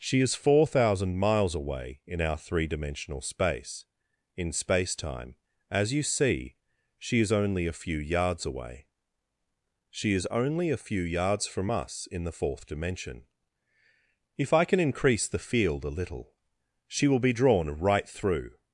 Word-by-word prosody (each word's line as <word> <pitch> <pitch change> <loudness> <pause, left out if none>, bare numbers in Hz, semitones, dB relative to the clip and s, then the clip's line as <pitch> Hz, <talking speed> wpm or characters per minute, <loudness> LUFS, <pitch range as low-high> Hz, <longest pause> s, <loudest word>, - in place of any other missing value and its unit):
She 130 - +2
is 130 -3 +4
four 145 +2 +6
thousand 100 -9 +2
miles 100 -3 +3
away 70 -4 -7
in 90 -1 -4
our 80 -1 0
three 80 +1 -2
dimensional 75 -2 -7
space, - - -3 0.5
in 85 -3 -4
space 90 +4 +1
time, 65 0 -9 0.3
as 100 +6 +1
you 150 - +2
see, 65 - +1 0.4
she 120 - 0
is 110 -1 +2
only 100 -5 +1
a 85 - -4
few 80 -4 -5
yards 85 +3 -1
away. - - -9 1.0
She 105 - 0
is 95 -2 0
only 150 +8 0
a 125 - -3
few 100 -5 -2
yards 90 +4 0
from - - -4
us - - -4
in 85 -1 -6
the 85 - -5
fourth - - -5
dimension. 75 -6 -7 1.1
If 140 +2 +1
I 160 +2 +8
can 185 +2 +3
increase 130 - +3
the - - -5
field 70 -1 +1
a 75 0 -6
little, 90 -1 -8 0.6
she 145 - +2
will 135 -3 +4
be 125 +1 +3
drawn 115 - +4
right 100 +7 +1
through!" - - -3
90 Hz, 160 wpm, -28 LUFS, 80-115 Hz, 1.1 s, I